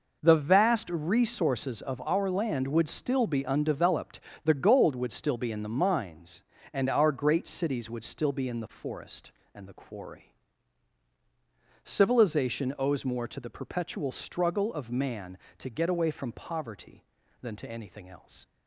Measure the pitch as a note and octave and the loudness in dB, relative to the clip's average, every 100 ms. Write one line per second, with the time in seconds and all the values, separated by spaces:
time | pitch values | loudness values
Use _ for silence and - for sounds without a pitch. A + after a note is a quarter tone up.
0 | _ _ D#3+ D#3+ C#3+ F#3 A3+ A#3 - F3 | _ _ 6 6 6 6 6 2 0 -4
1 | D3+ A#3 A#3 - D#3+ B2 C3+ A2+ C3 B2+ | 0 2 2 2 0 2 -2 -6 -6 -4
2 | D#3 F#3+ G3 F#3 A3+ C#3+ C3+ D#3 D#3+ - | -2 0 0 -2 0 0 2 2 2 -2
3 | - C4 G#3 C#3+ C3+ C#3 D3+ C#3 F3 D3 | 0 2 2 0 0 0 2 2 2 2
4 | - - - - D#3 C#3+ E3+ C4+ F3+ B2+ | -4 -14 -20 -2 0 4 6 6 6 2
5 | B2 - D3+ A#2+ A#2+ G#2+ G#2+ A#2 F#3+ D#3 | -4 -2 -2 -2 -2 -2 -2 0 2 0
6 | F#2+ D#2+ E2+ - _ _ - C#3 C3+ B2+ | -2 -12 -18 -20 _ _ -8 -2 0 4
7 | D#3 C3 D3 D#3+ - - D#3+ B2 A2+ A2+ | 2 4 2 2 -2 -4 -2 -2 -4 -8
8 | - - D3 C#3 C3 A#2 A2 - C3+ F#2+ | -8 -2 0 0 -4 -4 -6 -8 -8 -8
9 | F2 - - _ _ G#2+ G2 - - G#2 | -10 -14 -16 _ _ -16 -16 -16 -12 -10
10 | F2+ D#2 - _ _ _ _ _ _ _ | -10 -12 -20 _ _ _ _ _ _ _
11 | _ _ _ _ _ _ _ _ - - | _ _ _ _ _ _ _ _ -10 2
12 | G3 B3 G3 D3+ B2+ - B2+ C#3 C#3 C#3+ | 4 6 6 4 0 0 -2 0 0 0
13 | C3 B2 A#2+ - A#2+ - B2+ - F3 G#3 | -2 -4 -4 -8 -10 -10 -6 -4 -4 -4
14 | C#3 - - - F3 F#3 G#3 D#3+ A2+ B2 | -6 -6 -8 0 0 0 -2 -4 -4 -2
15 | C#3 A2+ F#2 F#2+ - _ C3 A#2 E3 F3 | -2 -4 -10 -14 -20 _ -10 -2 0 2
16 | E3 - B2 - - E3 C3 G2+ - - | 0 -2 -8 -8 -6 -6 -6 -10 -16 -20
17 | _ _ _ _ B2 G#2 C3 A#2 G#2 G#2+ | _ _ _ _ -10 -8 -8 -10 -10 -14
18 | F#2 F2+ - - - _ | -14 -18 -18 -20 -20 _